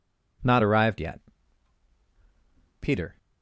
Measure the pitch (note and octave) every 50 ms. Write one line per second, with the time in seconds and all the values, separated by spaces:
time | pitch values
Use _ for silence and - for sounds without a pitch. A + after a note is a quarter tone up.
0 | _ _ _ _ _ _ _ _ - B2 B2 B2 A2 G#2 G#2+ G#2+ A2 A2+ G#2 -
1 | D#2 D#2+ - - _ - _ _ _ _ _ _ _ _ _ _ _ _ _ _
2 | _ _ _ _ _ _ _ _ _ _ _ _ _ _ _ _ - - C#3 F2+
3 | E2 - - _ _ _ _ _